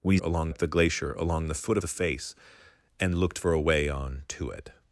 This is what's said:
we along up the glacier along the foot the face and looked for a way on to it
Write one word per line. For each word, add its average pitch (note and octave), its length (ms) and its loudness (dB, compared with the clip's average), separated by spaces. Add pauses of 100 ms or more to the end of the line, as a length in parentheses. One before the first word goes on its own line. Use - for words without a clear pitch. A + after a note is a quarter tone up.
we F#2+ 160 6
along E2 340 0
up D#2+ 100 -6
the E2+ 100 0
glacier D#2+ 460 2
along E2 340 0
the D#2 60 -2
foot G#2 260 0
the F2+ 60 -6
face - 480 -4 (640)
and F#2 180 0
looked F2+ 220 0
for F2 160 2
a D#2 80 4
way D2+ 280 2
on C#2 400 -6
to A#1+ 220 -8
it - 220 -16 (180)